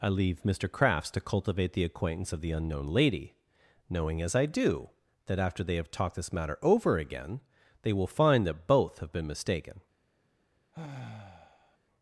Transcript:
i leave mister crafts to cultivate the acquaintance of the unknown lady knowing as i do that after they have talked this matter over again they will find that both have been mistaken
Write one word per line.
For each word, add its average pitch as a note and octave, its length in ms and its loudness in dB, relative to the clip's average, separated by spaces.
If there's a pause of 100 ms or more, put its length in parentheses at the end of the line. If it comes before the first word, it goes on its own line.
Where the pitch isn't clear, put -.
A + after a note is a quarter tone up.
i G#2 80 2
leave F#2 340 2
mister G2 240 0
crafts G2 440 2
to F#2+ 100 -4
cultivate F#2+ 520 0
the F#2 100 0
acquaintance E2+ 500 -2
of D#2+ 80 -6
the E2 120 -2
unknown D#2 340 -2
lady F#2 480 0 (520)
knowing D#2+ 320 -2
as E2+ 140 -2
i C#3 140 2
do D3+ 420 0 (380)
that F#2 100 -2
after F#2 260 -2
they F2 120 0
have E2 160 -4
talked F2+ 240 -2
this - 180 -8
matter D#2+ 300 -4
over F3 360 4
again C#2+ 440 -6 (400)
they A2 120 0
will F#2+ 140 0
find C#3 380 4
that D#2+ 200 -4
both B2+ 340 4
have D#2+ 120 -8
been D#2+ 160 -4
mistaken D#2+ 540 -4 (2250)